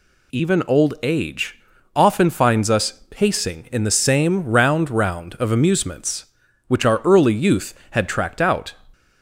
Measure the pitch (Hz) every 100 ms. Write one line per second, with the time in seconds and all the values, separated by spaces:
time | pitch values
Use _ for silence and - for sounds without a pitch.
0 | _ _ _ 123 165 185 - 139 151 -
1 | 127 160 80 67 - - _ _ _ -
2 | 190 - 175 - 123 110 104 110 - -
3 | - - 208 - - 82 - 120 107 -
4 | - 139 160 190 143 117 131 156 156 113
5 | 101 87 85 - 117 113 160 196 - 80
6 | - - - _ _ _ _ 127 120 110
7 | 165 190 131 107 190 107 - - - 117
8 | 95 - 87 - 175 92 - - - _
9 | _ _